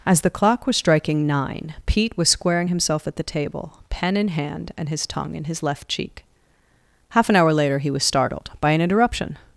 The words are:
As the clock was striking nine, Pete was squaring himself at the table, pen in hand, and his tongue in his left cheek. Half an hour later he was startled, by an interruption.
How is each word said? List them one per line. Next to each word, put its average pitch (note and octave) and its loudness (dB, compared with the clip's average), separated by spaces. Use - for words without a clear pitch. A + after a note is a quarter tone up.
As F#3 4
the F3+ 2
clock A3 2
was B3+ 0
striking D3+ 2
nine, D3 -4
Pete A3 2
was E3 2
squaring F3 2
himself E3+ -2
at D3+ -8
the D#3 -6
table, - -6
pen F#3 -2
in G#3 2
hand, D#3+ -6
and D3 -6
his D#3 -4
tongue D3 -6
in D3 -8
his D#3+ -6
left C#3+ -4
cheek. - -6
Half A#3 2
an G#3 4
hour E3 6
later C#3+ 2
he C#3+ -2
was C3+ -2
startled, - -2
by D3+ 2
an D#3+ 2
interruption. F#3+ 0